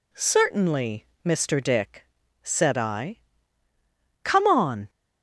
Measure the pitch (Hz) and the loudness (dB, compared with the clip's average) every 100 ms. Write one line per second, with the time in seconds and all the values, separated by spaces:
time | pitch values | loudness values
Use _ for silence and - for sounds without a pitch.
0 | _ - - 440 440 208 185 147 120 107 | _ -6 0 2 2 0 0 0 -4 -8
1 | _ _ 175 160 - 143 131 120 98 - | _ _ -2 -2 0 -2 2 0 0 -12
2 | _ _ _ _ - - 156 127 110 104 | _ _ _ _ -8 0 0 0 -4 -4
3 | 143 233 _ _ _ _ _ _ _ _ | -8 -12 _ _ _ _ _ _ _ _
4 | _ _ - 392 403 311 156 110 107 _ | _ _ 0 2 4 2 0 -4 -10 _
5 | _ _ | _ _